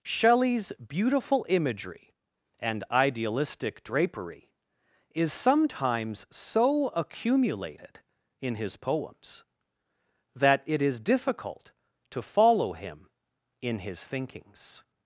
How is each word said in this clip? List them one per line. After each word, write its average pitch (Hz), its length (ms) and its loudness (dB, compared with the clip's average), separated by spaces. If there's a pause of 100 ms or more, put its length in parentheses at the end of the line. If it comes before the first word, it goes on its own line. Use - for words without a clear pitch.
Shelley's 240 720 4
beautiful 226 720 0
imagery 135 640 -2 (460)
and 113 300 -2
idealistic 120 920 0
drapery 107 680 -4 (600)
is 160 200 -2
sometimes 127 1000 0
so 277 580 0
accumulated 156 1080 -2 (400)
in 123 160 -4
his 107 220 -6
poems, - 680 -8 (920)
that 139 300 4
it 156 160 0
is 139 180 0
difficult 202 720 -2 (380)
to 127 120 -6
follow 202 520 4
him 82 360 -12 (520)
in 120 180 -2
his 92 240 -8
thinkings. - 800 -12 (220)